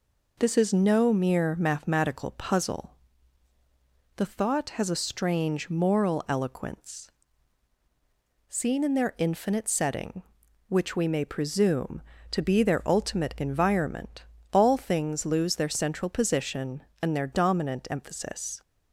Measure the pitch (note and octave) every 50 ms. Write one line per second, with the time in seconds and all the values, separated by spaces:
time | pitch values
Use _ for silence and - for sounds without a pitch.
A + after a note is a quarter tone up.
0 | _ _ _ _ _ _ _ _ A#3 A#3 - A#3 A3 G3+ G3 F#3 F#3+ G#3 G#3 A3
1 | A#3 A#3+ A3 F#3+ F3+ F#3 F3+ F3 E3 D#3+ D#3+ E3+ F3 D#3 D3+ D#3 - E3+ D#3+ D#3+
2 | D#3 D3+ C#3+ - - - - - - - G3+ F#3 - - - - - - _ _
3 | _ _ _ _ _ _ _ _ _ _ _ _ _ _ _ _ _ _ _ _
4 | _ _ _ - G3+ - - - G3+ A3+ C4+ D4+ D4 - - - G#3+ F#3+ E3+ -
5 | - - - - F#3+ F3+ F3 E3 D#3+ D#3+ D3+ C#3+ - - E3 E3 F3+ F#3 G3+ G#3+
6 | G#3 F#3 D#3+ D3+ - - C#3 C3 C3 B2+ _ - - - - _ _ - - -
7 | - - _ _ _ _ _ _ _ _ _ _ _ _ _ _ _ _ _ _
8 | _ _ _ _ _ _ _ _ _ _ - - - A#3+ B3+ C#4 D4 C#4+ C4+ C4
9 | B3 A3+ - - E3 E3 E3 - - G3+ G3 A3 - - - - E3 C#3 C3 -
10 | - - - F#3 - _ _ _ _ _ _ _ _ _ F#3 F#3 F3 - - F3+
11 | E3+ E3 D#3+ D3+ D3 - - - D3+ D3+ - F#3 G#3 G3 D#3+ C3 - - - -
12 | - - - - - - - - D3+ - F#3+ G#3+ A3+ G#3 E3+ - - - E3+ G#3+
13 | G#3+ - - F#3+ D#3 C3+ - - C#3+ C#3 C#3 D3 E3+ G3 G3+ F#3 D#3 - - -
14 | - - - - - - - - - _ - F#3+ G#3+ A#3+ C4+ C4 - - F#3 D#3+
15 | D3+ D3+ D3+ D3+ - D#3 D#3 D#3+ E3 F3+ - - D3+ D3+ - - D#3+ D3+ D#3 -
16 | - F3+ - - A#3 - E3 C#3 - - - C3+ C3+ C3 B2+ C#3+ - _ _ _
17 | - E3 D#3 C#3+ C#3 C3+ - F#3+ F3 F#3 F#3+ F3 D#3 C#3 C3 B2+ - - D3 C#3
18 | - - - - - - - - - - - - _ _ _ _ _ _